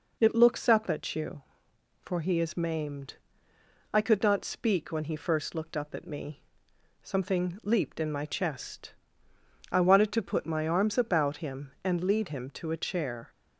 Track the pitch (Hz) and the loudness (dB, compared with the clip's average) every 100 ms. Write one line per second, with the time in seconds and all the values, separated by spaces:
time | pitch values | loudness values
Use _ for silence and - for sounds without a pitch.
0 | _ _ 226 233 233 - - 220 - 151 | _ _ 4 6 6 6 4 4 4 -4
1 | - 160 151 147 _ _ _ _ _ _ | -4 -6 -6 -10 _ _ _ _ _ _
2 | - 175 160 170 165 - 165 160 151 143 | -6 -4 0 0 0 -2 -2 -2 -4 -6
3 | 135 - _ _ _ _ _ _ _ 214 | -10 -16 _ _ _ _ _ _ _ -2
4 | 214 208 214 202 - - 226 185 - 156 | 2 4 4 2 -2 -4 0 0 0 -4
5 | 151 151 - 156 - 160 160 151 147 - | -2 -4 0 0 0 -6 -4 -6 -6 -8
6 | - 147 147 143 _ _ _ _ _ _ | -8 -8 -8 -12 _ _ _ _ _ _
7 | - 190 185 180 180 180 - 220 147 - | -4 -4 0 0 0 -4 -2 0 0 -2
8 | 156 147 151 - 175 135 - - - - | -2 -2 -4 -2 -2 -4 -12 -16 -20 -20
9 | _ _ - _ _ _ - 180 180 196 | _ _ -20 _ _ _ -2 2 6 6
10 | 214 226 - 202 - 156 160 175 214 254 | 6 0 -2 -4 -2 -2 0 2 2 0
11 | 226 165 143 143 151 135 143 _ 190 175 | 0 2 0 -2 -6 -6 -10 _ -2 0
12 | 185 214 196 143 131 - 160 160 - 180 | 0 0 -2 -6 -8 -8 -6 -6 -4 -4
13 | 139 120 - _ _ | -4 -6 -12 _ _